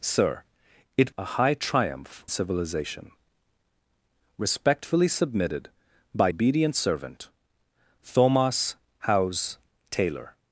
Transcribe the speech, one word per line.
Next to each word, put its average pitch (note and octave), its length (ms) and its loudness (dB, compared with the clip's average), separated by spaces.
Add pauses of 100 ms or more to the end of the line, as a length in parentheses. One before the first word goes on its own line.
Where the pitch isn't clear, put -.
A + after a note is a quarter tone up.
Sir, E2+ 420 0 (540)
it C3 200 2
a G2 80 -8
high C3+ 300 0
triumph D#2 720 -4
civilization"! F2 840 -4 (1300)
Respectfully D3 720 0
submitted, F2+ 640 -2 (440)
by G2 140 4
obedient C3+ 480 2
servant, C#2 540 -4 (720)
THOMAS C3 720 2 (320)
HOUSE F#2+ 500 0 (320)
TAYLOR. D2 460 -4 (160)